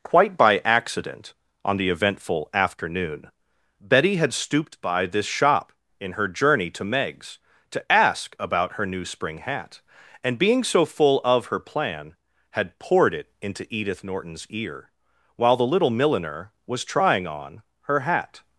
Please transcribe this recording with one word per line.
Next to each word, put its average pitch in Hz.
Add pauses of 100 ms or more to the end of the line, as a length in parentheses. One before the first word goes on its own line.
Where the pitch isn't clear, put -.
Quite 190
by 107
accident 110 (300)
on 98
the 95
eventful 90
afternoon 87 (520)
Betty 135
had 160
stooped -
by 90
this 98
shop - (280)
in 95
her 104
journey 104
to -
Meg's 101 (320)
to -
ask 180
about 90
her 104
new 92
spring 80
hat, 120 (440)
and 123
being 226
so 180
full 139
of 123
her 95
plan 82 (360)
had 95
poured 156
it 73 (140)
into 101
Edith 101
Norton's 85
ear, 98 (460)
while 120
the 120
little 151
milliner 101 (140)
was 120
trying 139
on 73 (200)
her 143
hat. 143 (160)